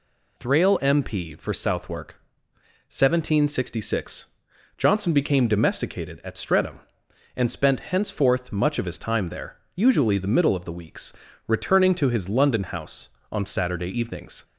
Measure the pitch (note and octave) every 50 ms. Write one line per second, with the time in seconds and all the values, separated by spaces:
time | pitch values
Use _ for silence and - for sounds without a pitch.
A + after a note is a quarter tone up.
0 | _ _ _ _ _ _ _ _ - A#2+ C3+ D#3 F3 G3 G3+ - - C#3 C#3+ D3
1 | C3+ - - F#2+ F2 D#2+ D2+ - - G#2+ G2+ - - G#2+ F#2 F2 - - F2 D#2+
2 | D2+ - - _ _ _ _ _ _ _ _ _ _ _ _ _ _ _ - -
3 | C#3 C3+ D#3+ E3+ D#3 - D#3 D3+ D3 C#3+ - - B2 - - A2+ G2+ - G#2+ E2
4 | - - - - - _ _ _ _ _ _ _ _ _ _ _ - C#3+ G3 A3
5 | - F3 D#3 C#3+ C#3 - C#3+ C3+ B2 G#2+ G#2+ G2 A#2+ E3 G#3 - - G2 - F#2
6 | E2 D#2+ E2 - - F#2 - - - - F3 G3+ E3+ E2 D2+ - _ _ _ _
7 | _ _ _ _ _ _ _ - B2 A#2 - - - C#3 C3+ A#2 - - - F#3
8 | G#3+ - - - D3 B2+ B2+ B2+ - - G#2+ G2 A#2 D3+ - - G2+ F#2 D#2+ -
9 | - - A2+ A2 F#2+ E2 E2+ D2+ C2+ - - _ _ _ _ - G#3 C4 A#3 E3+
10 | B2+ A2 G2+ G2 G2 G2 A2+ D#3+ E3+ C#3 G2 F2+ F2+ F2 E2+ F2 E2+ D#2+ _ -
11 | - - - - - - - _ _ - A2+ A2 - - F#3+ F#3+ F#3 F#3 F3+ -
12 | - B2+ A#2+ G#2+ F2 F#2+ G#2 B2+ C#3+ D3 A#2+ G#2 F#2+ - - E2+ D#2 - - -
13 | - - _ _ _ _ - G#2+ G2+ - - G#2 F2+ F2 F2+ E2+ F2 F#2 F#2+ A#2+
14 | A#2 - F2+ D#2 - - - - - _ _